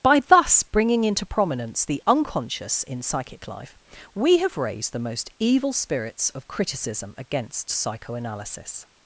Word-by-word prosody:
By 285 +2 +7
thus 350 +2 +8
bringing 225 +2 +2
into 205 -1 0
prominence 130 - -1
the 145 -1 -4
unconscious 285 +6 0
in 125 -2 -8
psychic - - -5
life, - - -14 0.4
we 330 - +5
have 380 +1 -2
raised 110 -1 -4
the 120 - -5
most 115 -1 -5
evil 265 +4 +2
spirits 115 - -1
of 135 0 -14
criticism 115 - -5
against 135 -2 -6
psychoanalysis. 110 -1 -6
140 Hz, 140 wpm, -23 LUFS, -, 0.4 s, thus